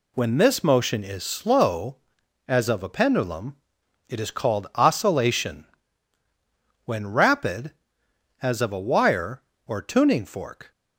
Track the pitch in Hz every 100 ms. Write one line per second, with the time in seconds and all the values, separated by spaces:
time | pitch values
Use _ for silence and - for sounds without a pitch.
0 | _ - 117 127 247 - 165 127 - 113
1 | 98 98 - - 208 269 127 85 110 -
2 | _ _ _ _ - 127 113 104 95 -
3 | 262 233 95 80 117 143 _ _ _ _
4 | _ 113 107 - 127 104 95 - 143 -
5 | 208 151 120 - - 73 - _ _ _
6 | _ _ _ _ _ _ _ _ - 110
7 | 101 113 220 277 104 92 147 _ _ _
8 | _ _ _ _ 131 113 117 98 101 175
9 | 247 101 87 131 _ _ - 104 - 247
10 | 294 165 95 98 85 - - _ _